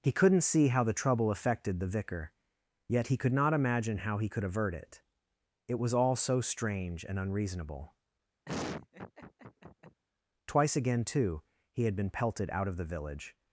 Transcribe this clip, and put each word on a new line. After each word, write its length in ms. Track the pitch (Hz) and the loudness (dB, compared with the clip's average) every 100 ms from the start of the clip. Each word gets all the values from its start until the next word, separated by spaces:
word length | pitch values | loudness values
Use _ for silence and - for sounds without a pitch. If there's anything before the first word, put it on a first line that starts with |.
He 80 | 139 | 0
couldn't 300 | - 190 185 | 4 6 6
see 280 | - 160 143 | 4 4 6
how 140 | 127 | 4
the 100 | 113 | 2
trouble 360 | 104 139 120 110 | 0 2 2 2
affected 500 | 101 127 113 - 90 | 0 -2 -2 -2 -2
the 80 | 95 | -2
Vicar, 460 | 104 - 87 76 _ _ _ _ _ - | -2 -4 -6 -8 _ _ _ _ _ -2
yet 200 | 120 117 | -2 0
he 100 | 127 | 0
could 160 | 131 | 2
not 200 | 135 147 | 2 2
imagine 460 | 156 131 120 110 101 | 2 2 0 0 -2
how 180 | 104 104 | -2 -2
he 120 | 107 | -2
could 140 | - | -2
avert 300 | 98 101 104 | -2 0 -2
it. 280 | 82 - - _ _ _ _ _ _ - | -2 -12 -20 _ _ _ _ _ _ -6
It 80 | |
was 180 | 120 120 | -2 2
all 220 | 120 127 | 4 2
so 260 | 123 - 127 | 2 0 0
strange 640 | 120 - 110 101 90 85 | 0 -2 -2 -2 -4 -6
and 140 | - 95 | -4 -4
unreasonable. 720 | 95 98 101 90 76 71 71 _ _ _ _ _ - 165 156 160 - 165 - - - _ - _ - - - _ _ _ _ _ - | -2 -2 -2 -4 -6 -10 -12 _ _ _ _ _ -8 -6 -6 -8 -12 -16 -16 -16 -20 _ -20 _ -20 -20 -20 _ _ _ _ _ 0
Twice 280 | 147 147 151 | 2 2 2
again, 280 | 123 120 | 0 0
too, 380 | 113 147 107 78 _ _ _ | 0 0 0 -2 _ _ _
he 140 | - | -2
had 100 | 113 | 0
been 160 | 98 98 | 0 -2
pelted 400 | - 117 - 98 | -2 -2 -2 -4
out 160 | 90 98 | -2 -2
of 100 | 87 | -4
the 80 | |
village. 520 | 80 82 73 73 - _ _ | -6 -6 -6 -10 -12 _ _